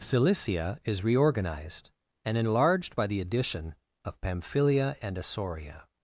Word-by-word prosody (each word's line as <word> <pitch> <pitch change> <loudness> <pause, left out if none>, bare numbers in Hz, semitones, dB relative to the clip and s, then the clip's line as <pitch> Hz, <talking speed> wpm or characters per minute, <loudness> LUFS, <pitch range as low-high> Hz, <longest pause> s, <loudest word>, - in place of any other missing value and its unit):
Cilicia 120 - +3
is 105 -4 -2
reorganized, 110 - +1 0.3
and 110 +1 -1
enlarged 135 +12 +3
by 105 - 0
the 100 -1 -2
addition 90 - -2 0.3
of - - -10
Pamphylia 140 +10 +1
and 100 -4 -6
Isauria. 80 -5 -5
105 Hz, 120 wpm, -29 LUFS, 90-135 Hz, 0.3 s, Cilicia